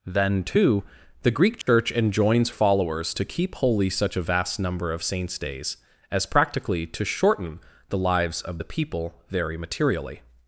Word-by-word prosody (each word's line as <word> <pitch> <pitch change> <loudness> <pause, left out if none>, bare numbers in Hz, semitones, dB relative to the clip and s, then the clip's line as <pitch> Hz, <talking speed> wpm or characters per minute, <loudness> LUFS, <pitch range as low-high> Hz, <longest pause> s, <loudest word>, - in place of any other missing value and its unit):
Then, 100 0 +1
too, 110 - +3 0.4
the 125 - +5
Greek 195 - +3
Church 115 - +3
enjoins 110 +1 +3
followers 85 -6 +1
to 100 - -1
keep 180 - -3
holy 110 -7 +2
such 95 +1 -1
a - - +1
vast 90 +2 0
number 90 -3 -3
of 85 +1 -5
saints' 90 -1 -3
days 65 -1 -5 0.3
as - - 0
practically 85 -1 +1
to - - -5
shorten 80 0 +1 0.3
the 100 - -2
lives 90 -3 +1
of 85 -3 -9
the - - -6
people 85 - -5 0.2
very 85 -4 -2
materially. 85 -5 -2
95 Hz, 160 wpm, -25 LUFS, 85-110 Hz, 0.4 s, the